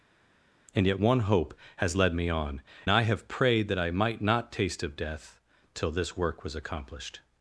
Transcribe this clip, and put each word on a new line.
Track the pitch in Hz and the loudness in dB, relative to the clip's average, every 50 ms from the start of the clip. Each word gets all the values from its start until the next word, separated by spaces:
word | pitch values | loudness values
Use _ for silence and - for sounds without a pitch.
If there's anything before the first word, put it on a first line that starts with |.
| _ _ _ _ _ _ _ _ _ _ _ _ _ - _ | _ _ _ _ _ _ _ _ _ _ _ _ _ -4 _
And | 110 95 | 2 2
yet | 92 98 95 | 2 2 4
one | 98 113 131 127 | 4 4 4 2
hope | 110 95 107 87 78 - - _ - - - | 2 4 2 2 2 0 -8 _ -20 -20 -6
has | - 101 87 82 | -4 -2 -2 2
led | 95 95 90 85 | 4 4 4 4
me | 85 87 87 | 0 -2 0
on, | 82 80 76 73 71 69 - - - - - 92 | 0 -2 -2 -4 -6 -10 -12 -16 -20 -6 0 2
I | 101 113 113 | 4 4 4
have | 110 110 - - | 2 0 -2 -4
prayed | - - - 135 127 117 110 107 | -14 -2 2 4 4 4 2 2
that | 101 98 90 | 0 -2 -2
I | 87 85 | -2 -2
might | 85 95 107 117 113 - | 0 0 0 0 0 -2
not | 104 104 113 120 - - | 0 2 2 0 0 -6
taste | - - 101 87 - - - | -4 -2 -2 -2 -2 -6 -8
of | 80 73 | -8 -6
death | - 82 78 78 78 - - - _ _ _ _ _ _ _ _ | -6 -8 -6 -8 -10 -12 -18 -20 _ _ _ _ _ _ _ _
till | - - 82 | -4 -4 -2
this | 78 90 85 - - | -2 -2 -4 -4 -4
work | 92 87 82 76 - - | -2 -2 -2 -2 -6 -12
was | 78 71 | -10 -10
accomplished. | 78 - - - 76 69 - - 71 - - - - _ _ _ _ | -10 -8 -8 -8 -8 -10 -12 -14 -14 -14 -14 -16 -18 _ _ _ _